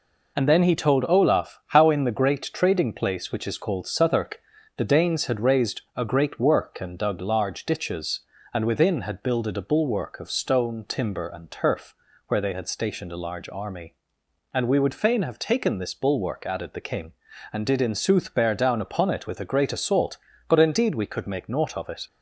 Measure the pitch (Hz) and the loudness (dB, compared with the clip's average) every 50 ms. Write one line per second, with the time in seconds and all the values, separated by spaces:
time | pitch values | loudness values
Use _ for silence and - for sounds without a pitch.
0 | _ _ _ _ _ _ _ 147 135 135 151 180 180 180 170 - - 156 139 135 | _ _ _ _ _ _ _ 0 4 4 6 6 6 4 2 2 4 4 4 4
1 | - - 170 196 190 135 98 90 85 - - _ _ _ - 151 160 160 151 147 | 4 4 4 4 6 6 4 2 2 -2 -14 _ _ _ 6 6 8 8 6 4
2 | 139 123 110 131 131 135 147 - - - - - 180 185 196 180 156 117 95 - | 2 0 2 2 2 2 2 -2 -6 -12 -2 2 2 4 4 4 2 0 0 -2
3 | 117 101 95 90 - - - 104 - 104 92 - - - 101 92 - - - - | -2 -2 -2 -2 -6 -6 -6 -6 -4 -6 -8 -6 -4 -4 -4 -4 -4 -6 0 0
4 | 165 160 - 107 87 - - - _ _ _ - _ _ _ - 117 101 139 156 | 2 2 2 0 0 -2 -10 -18 _ _ _ -20 _ _ _ -6 0 2 2 2
5 | 175 175 165 156 - - 120 104 110 127 135 135 120 110 - - _ _ _ - | 4 2 0 -2 -2 -4 -4 0 2 2 4 4 2 0 -2 -10 _ _ _ -6
6 | 120 113 120 135 147 143 - - 117 143 156 117 - - _ - 95 90 90 92 | -4 0 0 0 0 0 -2 0 2 2 2 2 0 -4 _ -10 -10 -10 -6 -4
7 | 104 104 95 87 92 101 110 110 104 98 90 - - - 160 - - - 98 80 | -4 -4 -2 -4 -4 -2 0 0 0 -2 -6 -8 -4 -6 -4 -4 -4 -6 -6 -6
8 | 76 - - - _ _ _ _ _ - - 113 110 117 113 - 160 196 180 127 | -6 -8 -8 -10 _ _ _ _ _ -6 -4 -2 0 0 2 2 2 2 2 -2
9 | 92 101 98 - _ 127 123 120 110 110 92 101 95 _ 147 160 160 135 110 98 | -4 -6 -8 -4 _ -2 -2 0 -2 -2 -4 -6 -2 _ 0 0 0 0 -2 -2
10 | 80 - - - - - - - - - 135 131 120 117 117 110 107 _ - - | -4 -6 -10 -14 -12 -8 -8 -8 -2 0 0 0 2 0 -4 -8 -10 _ -6 -4
11 | 123 104 95 90 85 85 - 85 85 - - - - 151 110 - - - _ _ | -4 -2 -2 -4 -6 -6 -8 -12 -14 -16 -8 -2 0 0 0 -2 -6 -20 _ _
12 | _ _ _ _ _ _ 120 107 98 98 90 92 85 - - - 117 110 - - | _ _ _ _ _ _ -2 0 0 -2 -4 -4 -6 -8 -6 -4 -4 -4 -4 -6
13 | 101 87 85 87 87 85 87 87 85 - - 95 104 104 95 90 85 82 _ _ | -10 -8 -8 -6 -6 -6 -8 -8 -10 -10 -10 -8 -8 -8 -8 -10 -12 -14 _ _
14 | _ _ _ _ _ _ _ _ _ _ - 131 123 117 135 143 139 139 - - | _ _ _ _ _ _ _ _ _ _ -4 -2 0 2 2 2 2 0 0 0
15 | - 226 240 233 170 127 117 _ - - 240 262 - 170 113 92 92 - - _ | 0 0 2 2 -2 -4 -6 _ -2 -2 -2 0 0 -2 -2 -2 -4 -8 -6 _
16 | - 139 147 123 95 85 - - - 92 92 90 90 85 - 87 _ - - 98 | 0 0 2 2 0 -4 -6 -6 -6 -6 -6 -6 -6 -8 -10 -12 _ -6 -6 -6
17 | 82 80 _ _ _ _ - - - - - 107 107 117 135 127 127 113 107 - | -6 -10 _ _ _ _ -20 -20 -16 -8 -6 -4 0 0 2 2 2 0 0 0
18 | - - 196 185 - - _ 123 117 113 107 - 127 131 120 113 98 - - - | 2 4 4 4 2 0 _ 2 2 2 2 2 2 0 2 0 -2 -2 0 0
19 | 185 196 127 - - - 98 - 101 - - 139 143 127 117 - - - 202 180 | 0 0 0 -4 -4 -8 -8 -8 -6 -2 0 0 0 0 -2 -6 -2 0 2 0
20 | - - - _ _ _ _ _ _ _ 160 151 160 160 151 214 240 220 160 113 | 0 -2 -6 _ _ _ _ _ _ _ 6 6 6 4 4 2 2 2 2 0
21 | 104 - - 110 104 - 98 92 - - 117 147 160 - - - 82 - 85 - | -2 -2 -4 -6 -4 -4 -6 -6 -6 -4 -2 -2 -2 -2 -4 -8 -8 -8 -10 -10
22 | - - _ _ | -12 -18 _ _